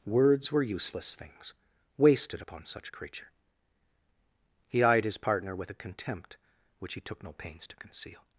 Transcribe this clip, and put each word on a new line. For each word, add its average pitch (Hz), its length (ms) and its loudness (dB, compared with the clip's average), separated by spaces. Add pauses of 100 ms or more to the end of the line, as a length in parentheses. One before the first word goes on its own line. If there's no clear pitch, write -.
Words 139 460 4
were 147 120 2
useless 95 500 -4
things, - 400 -12 (420)
wasted 139 460 4
upon - 260 -14
such - 240 -10
a - 60 -14
creature. - 400 -14 (1400)
He 120 160 2
eyed 117 220 6
his 107 120 -2
partner 95 380 -2
with 90 160 -8
a - 100 -14
contempt - 560 -10 (440)
which 92 140 -10
he 95 60 -10
took - 220 -12
no 85 80 -12
pains 82 380 -14
to - 80 -18
conceal. - 480 -14 (140)